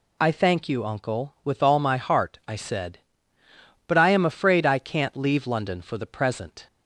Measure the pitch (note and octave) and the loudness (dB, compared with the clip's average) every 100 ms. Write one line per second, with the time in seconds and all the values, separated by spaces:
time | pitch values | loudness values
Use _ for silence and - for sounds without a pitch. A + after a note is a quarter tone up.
0 | _ _ D#3+ D#3 F#3 F3 - B2+ G#2+ G#2+ | _ _ -2 2 2 2 -2 -4 -4 -8
1 | - A2+ C#3+ _ C#3+ C3+ C#3 D3 C#3+ C3 | -6 -6 -6 _ -6 2 4 4 2 -2
2 | - D3+ F#2+ - - A2 - G#2+ F2 F2 | 0 0 0 -8 -12 -12 -6 -6 -6 -14
3 | _ _ _ _ _ - - _ - E3 | _ _ _ _ _ -20 -20 _ 0 4
4 | F3 G3 E3+ - F#3+ F3+ D3+ C3+ - D#3+ | 4 4 2 2 2 4 2 0 -2 -4
5 | C#3 C3 C#3 C#3+ B2 A#2 G2 F2+ - A2 | -4 -2 0 0 0 -4 -4 -8 -8 -10
6 | G#2+ - C3 A#2+ E2+ - - _ | -10 -2 -2 -2 -12 -16 -20 _